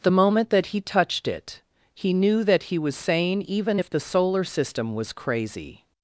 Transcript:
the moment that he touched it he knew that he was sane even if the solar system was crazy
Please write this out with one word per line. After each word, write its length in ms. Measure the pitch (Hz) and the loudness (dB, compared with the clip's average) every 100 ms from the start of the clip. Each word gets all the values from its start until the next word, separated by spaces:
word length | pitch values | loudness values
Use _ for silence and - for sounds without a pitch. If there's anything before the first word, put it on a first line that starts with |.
the 80 | 190 | 4
moment 400 | 185 196 214 226 | 4 4 4 4
that 180 | 196 180 | 2 2
he 120 | 208 | -6
touched 480 | - 196 170 - - | 0 2 2 -2 -4
it 320 | 82 - - _ _ _ | -6 -10 -20 _ _ _
he 200 | - 190 | -6 -2
knew 280 | 185 196 220 | 2 2 2
that 180 | 208 175 | 4 2
he 140 | - 170 | 2 -2
was 180 | 151 135 | -2 -2
sane 460 | - 165 175 196 | 0 0 0 -2
even 400 | - 202 214 202 | -2 -2 0 -2
if 120 | - | -2
the 120 | 156 | -4
solar 420 | - 185 185 190 | 0 0 2 0
system 500 | 180 - 135 - 113 | -2 -2 -2 -4 -4
was 200 | 110 110 | -4 -6
crazy 720 | - - 117 110 98 73 110 _ _ | -6 -4 -4 -4 -8 -14 -16 _ _